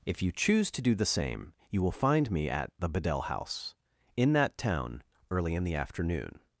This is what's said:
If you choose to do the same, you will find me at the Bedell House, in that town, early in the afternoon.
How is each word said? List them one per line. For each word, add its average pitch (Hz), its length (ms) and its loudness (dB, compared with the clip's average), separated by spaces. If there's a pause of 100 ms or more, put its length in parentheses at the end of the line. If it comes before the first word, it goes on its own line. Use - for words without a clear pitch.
If - 200 -4
you 92 80 2
choose 214 400 2
to - 100 -6
do 120 140 4
the 101 100 0
same, 58 480 -2 (160)
you 98 120 2
will 90 100 4
find 143 400 2
me 76 180 0
at 65 300 -4
the 85 100 0
Bedell 78 320 0
House, - 540 -6 (420)
in 131 160 4
that 143 240 2
town, 62 460 -2 (260)
early 87 240 0
in 87 100 0
the 85 120 0
afternoon. 73 680 -4 (180)